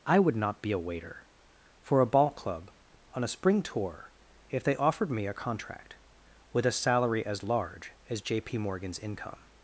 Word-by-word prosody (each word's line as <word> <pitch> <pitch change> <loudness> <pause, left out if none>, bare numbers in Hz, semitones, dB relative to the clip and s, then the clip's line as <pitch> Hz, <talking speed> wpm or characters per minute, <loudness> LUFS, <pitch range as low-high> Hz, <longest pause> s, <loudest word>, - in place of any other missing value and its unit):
I 180 +6 +7
would 165 -10 +5
not 105 -1 -2
be 105 - -1
a - - +1
waiter 85 -1 -9 0.5
for 135 -2 +4
a 130 - +5
ball 140 +4 +6
club - - -8 0.4
on 125 - -2
a 120 0 -1
spring 190 +10 +4
tour 95 - -6 0.4
if 130 - -3
they 140 -2 +2
offered 155 0 +2
me 105 -4 -2
a 100 - -4
contract 120 -2 -8 0.6
with 120 +1 +2
a 125 - +5
salary 125 -3 +3
as 105 -1 -4
large 120 +1 -2 0.2
as 115 -4 -4
J 110 +1 -1
P 120 - -6
Morgan's 95 -3 -5
income. 105 -3 -9
115 Hz, 185 wpm, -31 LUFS, 105-130 Hz, 0.6 s, I